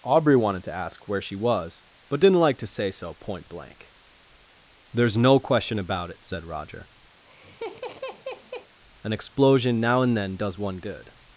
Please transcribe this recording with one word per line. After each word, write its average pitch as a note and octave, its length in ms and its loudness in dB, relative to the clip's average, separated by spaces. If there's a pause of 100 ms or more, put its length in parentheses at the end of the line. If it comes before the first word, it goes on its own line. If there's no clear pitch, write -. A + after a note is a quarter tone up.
Aubrey D3 320 4
wanted G2+ 280 2
to D2 100 -10
ask E2+ 340 -8
where G2+ 140 -2
she - 140 -10
was, G2+ 480 -2 (260)
but C#3+ 100 -2
didn't F#3 200 6
like D3+ 180 4
to A#2 100 -10
say G2+ 220 -4
so F2 240 -10
point F2 340 -10
blank. - 460 -16 (960)
"There's A#2 260 2
no C3 220 6
question A#2 380 0
about F2+ 320 -6
it," - 160 -16
said E2 220 -10
Roger, E2 420 -12 (2250)
"an G#2+ 80 -6
explosion B2 720 2
now A#2+ 220 2
and B2 120 2
then G2 220 -4
does G2 220 -6
one G2 180 -6
good. E2+ 360 -12 (240)